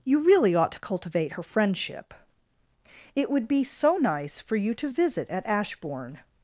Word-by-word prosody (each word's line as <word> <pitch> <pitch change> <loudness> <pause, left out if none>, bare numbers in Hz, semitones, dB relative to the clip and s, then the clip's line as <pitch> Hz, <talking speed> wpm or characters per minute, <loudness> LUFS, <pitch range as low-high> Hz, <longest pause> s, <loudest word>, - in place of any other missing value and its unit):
You 280 +2 +3
really 340 - +6
ought 165 - +3
to - - -10
cultivate 175 -4 -3
her 180 -1 -8
friendship. 200 +2 -2 1.0
It 280 - 0
would 275 -5 0
be 280 +1 +2
so 300 +6 +2
nice 150 - -1
for 220 - -2
you 215 +3 -1
to 295 +5 -4
visit 325 +2 -1
at 185 +6 -5
Ashbourne. 155 - -4
210 Hz, 170 wpm, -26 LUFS, 170-280 Hz, 1.0 s, really